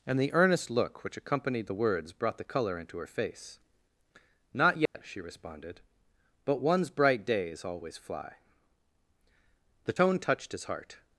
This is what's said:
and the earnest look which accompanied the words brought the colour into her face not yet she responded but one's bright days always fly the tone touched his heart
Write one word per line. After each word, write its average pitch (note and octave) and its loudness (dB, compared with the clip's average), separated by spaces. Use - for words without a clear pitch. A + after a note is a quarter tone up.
and C3 0
the C#3 2
earnest F3+ 4
look A#2 0
which - -8
accompanied B2+ -2
the G2 -4
words F#2 0
brought A2 -2
the - -8
colour G2+ -2
into E2+ -12
her D#2+ -8
face - -6
not E3+ 4
yet - -2
she - -12
responded E2 -14
but C3+ 0
one's E3 2
bright C3+ 4
days F2+ -2
always E2+ -8
fly D2 -10
the A2+ -4
tone F#3 4
touched - -2
his F#2 -10
heart - -10